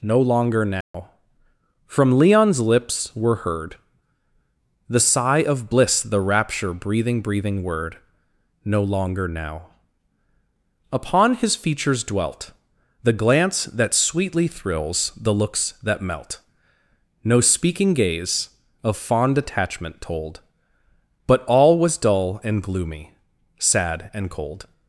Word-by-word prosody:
No 110 +3 +1
longer 120 -3 +1
now 95 -2 -8 0.7
from 130 -2 +3
Leon's 200 - +6
lips 120 +1 0
were 115 -2 -1
heard 80 -2 -6 1.1
The 120 +1 +2
sigh 130 +5 +4
of 130 -7 -3
bliss 125 +3 +4
the 110 -5 -2
rapture 100 -1 -1
breathing 115 +6 -2
breathing 100 -2 -4
word; 80 -2 -7 0.7
No 105 0 0
longer 95 -2 -3
now 80 +1 -10 1.2
upon 210 +7 +2
his 230 -3 +1
features 145 -6 -2
dwelt 100 -2 -6 0.5
The 120 - +4
glance 125 - +2
that 115 0 -1
sweetly 170 -1 +2
thrills 85 - -3
the 110 -2 0
looks 105 +1 -1
that - - -2
melt; 85 -8 -8 0.8
No 120 +2 +3
speaking 170 +11 +4
gaze 90 - -1 0.3
of 110 -3 -2
fond 125 +7 0
attachment 90 - -5
told, 80 -2 -9 0.9
But 130 0 +4
all 145 +8 +6
was 170 0 +1
dull 95 - 0
and 105 -2 -3
gloomy, 90 -5 -8 0.4
sad 85 +3 +1
and 100 -4 -7
cold. 80 - -11
110 Hz, 120 wpm, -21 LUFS, 95-130 Hz, 1.2 s, Leon's